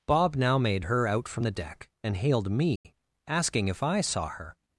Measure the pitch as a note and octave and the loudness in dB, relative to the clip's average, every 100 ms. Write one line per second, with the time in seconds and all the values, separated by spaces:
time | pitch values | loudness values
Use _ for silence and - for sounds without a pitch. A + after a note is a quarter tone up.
0 | - D3+ F3+ C#3 B2+ C3+ A#2+ G2 E2+ B2 | 2 2 4 2 2 4 2 0 0 0
1 | A#2 G#2+ - - A2+ F#2+ D#2 - - _ | 2 0 -2 -4 -2 -2 -10 -14 -20 _
2 | A2 F#2+ C3+ B2 G2 G#2+ E3+ A#2+ - _ | -4 0 2 0 0 0 0 0 -6 _
3 | _ _ - D#3+ E3+ A#2 G2 F#2 C#3+ G3+ | _ _ -4 -2 0 0 0 0 -2 0
4 | - G2 D#2+ - D#2+ - _ | -2 -4 -6 -8 -16 -18 _